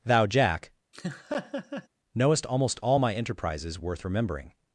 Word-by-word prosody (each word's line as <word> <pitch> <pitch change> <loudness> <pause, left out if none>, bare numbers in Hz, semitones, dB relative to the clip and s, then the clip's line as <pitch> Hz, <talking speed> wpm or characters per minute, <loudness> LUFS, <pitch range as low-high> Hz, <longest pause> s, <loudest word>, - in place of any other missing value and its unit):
Thou, 115 -3 +6
Jack, 130 +6 +2 1.4
knowest 135 +3 +4
almost 130 -1 0
all 130 +5 +4
my 125 -5 +3
enterprises 85 -7 -5
worth 90 +1 -6
remembering. 95 - -3
115 Hz, 115 wpm, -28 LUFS, 90-130 Hz, 1.4 s, Thou